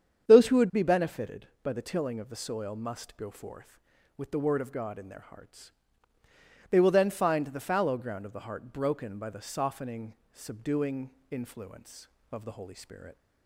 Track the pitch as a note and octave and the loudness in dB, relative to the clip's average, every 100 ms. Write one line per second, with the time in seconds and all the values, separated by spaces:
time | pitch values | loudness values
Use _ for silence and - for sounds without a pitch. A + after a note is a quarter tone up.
0 | _ _ - A3+ A#3 B3+ A3 G#3+ E3+ F3+ | _ _ 10 10 12 4 4 4 4 2
1 | E3 - G#2+ G2 - _ C#3 A#2 - F3+ | 2 -4 -10 -10 -18 _ -6 -6 -4 -4
2 | C#3 A#2 A#2 A2 - A2 G2+ G#2+ A#2 A#2 | -4 -6 -10 -10 -8 -6 -6 -6 -8 -8
3 | - - G#2 - G#2 - - _ _ _ | -14 -12 -12 -10 -14 -14 -20 _ _ _
4 | _ - C#3 D3+ D3 C#3+ B2 C3 A2 G2+ | _ -12 -6 -2 0 0 -2 -6 -8 -8
5 | F#2+ G2 - - - - - _ _ _ | -14 -16 -18 -20 -20 -20 -20 _ _ _
6 | _ _ _ - - - - F#3+ F#3 F#3+ | _ _ _ -20 -20 -20 2 6 8 6
7 | G3 - F3 D#3 C#3 C3+ - F#3+ F3 B2+ | 4 2 2 2 -2 -8 -2 0 2 0
8 | A#2+ G2+ G2+ G2+ A#2 G#2 B2 C#3 C#3 D3 | -4 -8 -8 -12 -10 -10 -10 -2 -2 -2
9 | A2+ G2+ A2 G2+ - - C3+ - B2+ A2+ | -6 -8 -10 -10 -10 -4 -4 -4 -10 -8
10 | A2 - _ - - A2+ C3 D3 C#3+ C3+ | -12 -16 _ -16 -14 -8 -2 0 0 -4
11 | C3 _ _ C3+ A#2+ - F#2 - - - | -8 _ _ -10 -10 -12 -14 -16 -18 -20
12 | - _ _ A#2 G#2 G#2+ F#2+ - - G2 | -20 _ _ -12 -10 -12 -14 -14 -18 -16
13 | F2 - _ _ | -18 -20 _ _